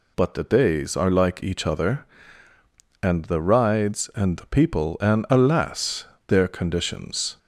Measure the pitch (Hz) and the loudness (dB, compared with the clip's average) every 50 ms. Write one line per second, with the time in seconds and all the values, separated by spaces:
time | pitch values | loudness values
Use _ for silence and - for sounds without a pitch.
0 | _ _ _ - 90 - - 78 80 - 110 123 139 92 80 76 71 71 - 67 | _ _ _ -2 -2 -2 -2 -8 -2 2 4 4 4 4 2 0 -2 -4 -2 0
1 | 87 95 92 92 92 90 90 - - 95 92 - - 80 80 80 82 95 135 143 | 0 2 4 4 2 2 0 -4 -8 -6 -6 -4 -2 -4 -2 0 0 -2 -2 -4
2 | - _ _ - - - - - - - _ _ _ _ _ _ _ _ _ _ | -8 _ _ -20 -20 -20 -20 -20 -20 -20 _ _ _ _ _ _ _ _ _ _
3 | - 95 87 85 80 - 87 80 80 90 107 127 120 107 107 110 104 104 104 - | 0 0 0 0 -2 -2 -4 -2 2 2 4 4 4 2 2 0 0 -2 -4 -6
4 | - - - - 101 92 85 - - _ - 135 156 165 - 80 78 78 82 - | -8 -8 -4 -2 0 0 0 -2 -6 _ 2 2 2 2 0 -4 -4 -4 -4 -2
5 | 98 107 107 110 107 - 131 127 127 135 165 156 - - - - - - - - | 0 2 2 0 0 2 2 4 4 4 2 0 -2 -4 -6 -8 -8 -8 -8 -10
6 | - - _ _ _ - 104 95 92 90 - - 92 85 80 87 - - - - | -14 -18 _ _ _ 0 2 2 2 0 -2 -6 -4 -2 -2 -2 -4 -4 -8 -10
7 | 50 - - - - - - _ _ | -12 -10 -8 -6 -6 -8 -8 _ _